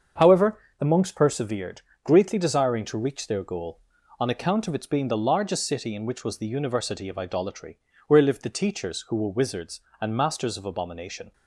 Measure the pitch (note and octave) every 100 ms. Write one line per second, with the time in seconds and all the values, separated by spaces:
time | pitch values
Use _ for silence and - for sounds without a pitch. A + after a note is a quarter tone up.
0 | _ - E3 F#3 G#3 G#3+ _ _ D3 E3
1 | F#3 - D3 - G#2+ G#2 F2+ - _ _
2 | - E3 G#3 G#3+ E3+ C#3+ C3 A#2 G2+ A2
3 | B2+ - - G2+ F#2 F2+ E2+ - _ _
4 | _ - B2 A#2+ E3+ G#3+ G#3+ C#3 - D3
5 | C3+ A2 A#2 E3+ G#3 F3+ - C#3 A#2 G#2
6 | A2 B2+ A#2 - G#2+ C3 C#3+ A#2+ - G2+
7 | F#2+ F#2 F#2 F#2+ F#2+ - D#2+ - _ _
8 | _ D3+ C#3 C3 A#2 - G3+ F#3+ F#2 D#2+
9 | - A2 G#2+ G2 C3 F#2+ E2 - _ _
10 | A2 A2 D3+ - B2 G2 G2 F2+ F2 E2+
11 | F2+ - E2+ _